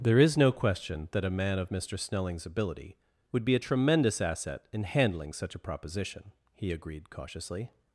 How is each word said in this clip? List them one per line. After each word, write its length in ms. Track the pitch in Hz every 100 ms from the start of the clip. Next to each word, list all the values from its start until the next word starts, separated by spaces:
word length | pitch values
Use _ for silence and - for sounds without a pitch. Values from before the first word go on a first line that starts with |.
"There 160 | 120 117
is 180 | 156
no 160 | 147 135
question 580 | - 113 90 - 78 80
that 140 | 104
a 120 | 92 92
man 220 | 98 95
of 120 | 90
Mister 280 | 95 - 98
Snelling's 480 | - 101 92 85 87
ability 500 | 90 101 76 87 - _ _ _
would 100 | 123
be 100 | 113
a 60 | 127
tremendous 640 | - 131 139 160 120 -
asset 460 | 87 80 - 69 _
in 120 | 107
handling 500 | 98 143 120 85 73
such 220 | - 92
a 40 | 87
proposition," 760 | - 78 80 92 92 - 101 _ _
he 220 | _ 98
agreed 360 | 82 82 78 -
cautiously. 640 | - 67 82 - 90 120 _ _